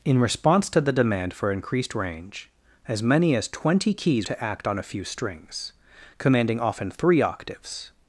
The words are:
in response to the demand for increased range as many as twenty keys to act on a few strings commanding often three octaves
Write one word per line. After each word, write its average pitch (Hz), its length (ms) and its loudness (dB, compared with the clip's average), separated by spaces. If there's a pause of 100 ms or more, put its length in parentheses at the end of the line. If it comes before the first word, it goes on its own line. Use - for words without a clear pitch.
in 135 160 4
response 156 520 2
to 165 100 4
the 143 100 2
demand 107 420 2
for 104 180 -2
increased 110 420 -4
range 90 560 -8 (380)
as 110 160 -4
many 147 320 4
as 107 120 -2
twenty 190 460 0
keys 123 340 0
to - 160 -6
act 107 260 -4
on 101 100 -2
a 90 60 -6
few 98 200 -8
strings - 680 -10 (460)
commanding 117 420 2
often 104 300 -2
three 165 300 2
octaves - 680 -6 (180)